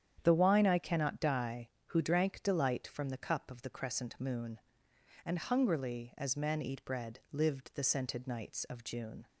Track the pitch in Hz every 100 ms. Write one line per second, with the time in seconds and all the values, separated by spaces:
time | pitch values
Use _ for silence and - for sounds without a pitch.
0 | _ - - 165 185 208 202 180 - 165
1 | 151 - 156 131 120 120 117 _ _ 165
2 | 156 175 190 - - 180 135 127 - -
3 | 139 131 - 156 - 120 127 - 127 -
4 | 120 - 135 123 117 113 _ _ _ _
5 | _ - - 180 - 254 247 156 131 120
6 | 120 - 139 147 151 156 139 135 - 127
7 | 117 113 _ 147 156 135 - - 135 139
8 | 127 127 127 120 - - - 123 - 120
9 | 110 117 - _